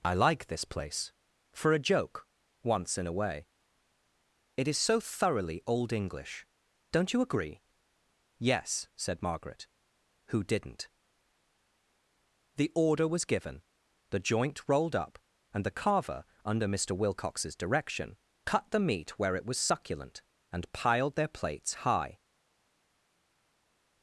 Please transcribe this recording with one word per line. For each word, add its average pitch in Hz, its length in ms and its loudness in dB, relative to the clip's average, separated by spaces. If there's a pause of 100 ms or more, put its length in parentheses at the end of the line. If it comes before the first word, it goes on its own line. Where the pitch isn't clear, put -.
I 90 120 2
like 135 320 4
this 80 180 -6
place, - 460 -6 (420)
for 156 200 2
a 156 60 4
joke, 139 460 0 (380)
once 101 340 0
in 92 80 -2
a 85 80 -2
way. 90 320 -2 (1120)
It 131 100 0
is 151 80 0
so 226 240 4
thoroughly 98 680 0
Old 120 260 2
English. 90 540 -4 (440)
Don't 175 220 2
you 240 80 4
agree?" 87 400 -2 (800)
"Yes," - 560 0
said - 260 -4
Margaret, - 460 -6 (680)
who 107 100 2
didn't. - 460 -4 (1700)
The 147 200 0
order 160 340 4
was 170 220 -2
given, 80 300 -2 (500)
the 98 120 0
joint 120 460 0
rolled 147 260 2
up, 82 220 -2 (340)
and 101 140 -2
the 101 120 -2
carver, 185 480 0 (200)
under 107 220 0
Mister 101 260 -2
Wilcox's 95 640 -2
direction, 95 640 -4 (280)
cut - 260 0
the 208 140 2
meat 98 340 -2
where 95 160 2
it 90 120 -4
was 127 200 -2
succulent, - 580 -4 (280)
and 87 220 -6
piled 123 420 2
their 151 160 0
plates - 560 -6
high. 87 320 0 (1800)